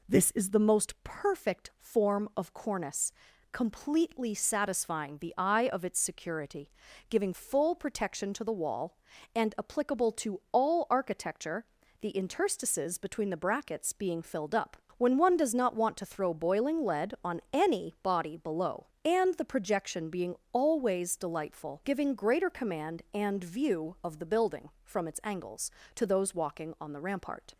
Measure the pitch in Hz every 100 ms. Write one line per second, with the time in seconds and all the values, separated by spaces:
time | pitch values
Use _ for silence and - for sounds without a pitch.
0 | - 262 - 233 190 208 214 214 - -
1 | - - 403 381 220 180 - _ - 233
2 | 202 202 208 - 175 - - 190 147 -
3 | - _ - _ _ - 233 - - 311
4 | 339 - 240 202 - 220 202 180 - 160
5 | 143 147 165 - 185 214 247 185 175 -
6 | - - 170 160 143 147 143 _ - -
7 | _ 220 196 185 - 277 311 339 294 -
8 | 208 - 202 202 220 208 151 113 160 _
9 | _ - - 226 220 - - - 294 254
10 | 233 220 220 190 _ 247 285 339 - 254
11 | 269 196 170 - 160 180 - _ _ _
12 | 208 190 190 - 381 - - - 151 185
13 | 190 - 202 165 180 247 - 156 - -
14 | 190 165 - 165 151 214 - - _ _
15 | 247 262 370 349 269 240 247 220 220 -
16 | 196 - 185 160 165 202 262 330 233 147
17 | 190 254 180 170 _ 269 381 214 165 _
18 | 190 175 160 165 165 160 170 - - _
19 | 311 359 370 339 285 269 190 196 - 175
20 | 160 180 175 - _ 247 294 320 240 180
21 | 175 - 180 165 151 - 147 143 - 277
22 | 285 240 202 294 359 - 226 160 156 165
23 | - 208 208 196 175 196 294 170 160 180
24 | 175 156 165 220 220 147 147 _ - 202
25 | 165 - 214 190 101 107 - - - -
26 | 208 190 196 175 151 - 160 - 156 143
27 | 175 196 - - -